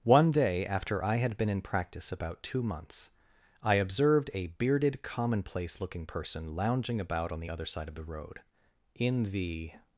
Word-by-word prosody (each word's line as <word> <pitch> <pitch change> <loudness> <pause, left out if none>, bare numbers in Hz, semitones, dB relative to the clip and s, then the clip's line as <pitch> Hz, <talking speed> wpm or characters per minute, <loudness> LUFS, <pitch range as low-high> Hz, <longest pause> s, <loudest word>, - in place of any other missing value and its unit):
One 145 +7 +9
day 100 - +3
after 100 0 -2
I 110 +2 +2
had 120 -3 0
been 110 -1 +1
in 100 -1 0
practice 90 -1 -3
about 80 +2 -6
two 130 -1 -2
months, 110 -3 -5 0.5
I 105 -1 +5
observed 140 +10 +5
a 95 -2 -3
bearded 135 - +2
commonplace 95 -8 -2
looking 90 -4 -7
person 80 0 -4
lounging 115 +4 0
about 85 -2 -2
on 80 - -5
the 85 0 -7
other 80 0 -6
side 80 -1 -3
of 80 - -13
the 80 - -9
road. 75 -2 -11 0.5
In 120 -4 +1
the 85 -4 -4
100 Hz, 175 wpm, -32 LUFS, 85-120 Hz, 0.5 s, One